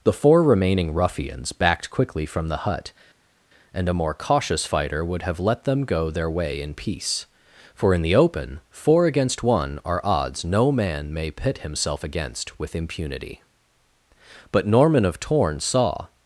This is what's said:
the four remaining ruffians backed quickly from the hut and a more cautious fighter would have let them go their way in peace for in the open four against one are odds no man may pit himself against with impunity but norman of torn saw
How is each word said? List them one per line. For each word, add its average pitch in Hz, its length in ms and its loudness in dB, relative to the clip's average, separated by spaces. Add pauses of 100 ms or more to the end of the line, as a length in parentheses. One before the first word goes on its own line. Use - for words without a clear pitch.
the 107 100 4
four 160 280 6
remaining 95 520 4
ruffians 76 580 -2
backed - 400 0
quickly 80 340 -2
from 80 220 -4
the 76 180 -6
hut 92 260 -4 (800)
and 90 160 -2
a 90 60 0
more 80 200 0
cautious - 500 0
fighter 78 400 -2
would 85 200 -4
have 85 160 -4
let 107 240 -2
them 139 200 -2
go 82 280 -2
their 82 180 -4
way 78 320 -4
in 73 140 -8
peace - 500 -6 (480)
for 95 200 2
in 85 100 2
the 82 120 2
open 73 440 2 (100)
four 165 380 4
against 135 340 0
one 73 420 0
are 87 200 -2
odds 71 420 -2
no 107 260 2
man 80 400 -2
may 80 200 -4
pit - 280 -4
himself 76 440 -6
against 76 560 -8
with - 160 -8
impunity 78 680 -8 (1080)
but 98 160 2
norman 127 380 6
of 87 140 0
torn 92 400 0
saw - 480 0 (200)